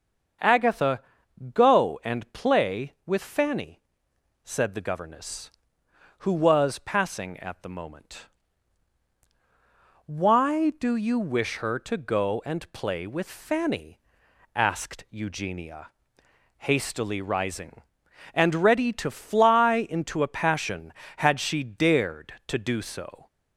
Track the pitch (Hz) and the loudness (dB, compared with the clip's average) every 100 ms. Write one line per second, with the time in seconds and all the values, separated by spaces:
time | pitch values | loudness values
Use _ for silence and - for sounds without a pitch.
0 | _ _ _ _ - 240 233 - 139 127 | _ _ _ _ 4 4 4 2 0 0
1 | _ _ _ - 127 160 254 226 101 76 | _ _ _ -16 -6 4 6 6 4 -4
2 | 117 120 - - 262 254 107 98 139 _ | -4 -4 -6 -4 2 2 2 -4 -8 _
3 | - 190 - - 294 233 80 82 _ _ | -6 -6 -4 -2 -2 -2 -8 -16 _ _
4 | _ _ _ _ - - 113 101 95 90 | _ _ _ _ -8 -2 -2 -2 -6 -6
5 | 82 76 - - - _ _ _ _ _ | -8 -14 -14 -14 -16 _ _ _ _ _
6 | - _ 190 170 165 156 143 - - 202 | -20 _ -4 4 6 6 2 -2 -2 -2
7 | 185 - 92 90 92 90 92 90 80 71 | -2 -6 -10 -10 -12 -12 -12 -12 -12 -14
8 | _ - - _ _ _ _ _ _ _ | _ -20 -20 _ _ _ _ _ _ _
9 | _ _ _ _ _ _ _ _ _ _ | _ _ _ _ _ _ _ _ _ _
10 | - 151 190 233 269 311 311 302 240 233 | -12 2 4 6 4 2 0 0 -2 0
11 | 214 240 180 123 110 - 113 120 - 208 | 0 -2 0 0 0 -4 -4 -4 -4 -8
12 | 120 107 101 113 - 160 - - 107 87 | 0 0 0 -2 -4 -8 -8 -8 -6 -4
13 | 92 143 190 - - 311 330 123 78 - | -6 -8 -8 -12 -4 -2 0 -4 -8 -20
14 | _ _ _ _ _ - 110 - - - | _ _ _ _ _ 2 2 2 -10 -14
15 | - 107 107 92 95 90 80 78 76 _ | -14 -8 -8 -6 -6 -6 -10 -14 -18 _
16 | _ _ _ _ _ _ - 139 - - | _ _ _ _ _ _ 0 0 0 -6
17 | 107 101 95 95 95 90 85 - _ _ | -4 -4 -2 -2 -2 -6 -14 -18 _ _
18 | _ - - - 165 165 196 233 240 220 | _ -20 -8 0 2 4 4 4 0 -4
19 | 143 - - 214 226 226 233 226 220 165 | -8 -8 -2 4 6 6 4 0 -2 -4
20 | 156 160 143 - 165 156 - 87 80 - | -4 -2 -2 0 0 0 -4 -8 -12 -20
21 | - - 151 139 - 156 123 101 160 151 | -20 2 2 2 -2 -4 -6 0 4 4
22 | 92 78 78 - - 131 104 117 - - | 2 -6 -18 -20 -6 -4 -2 -4 -4 -10
23 | 85 - - _ _ | -12 -16 -20 _ _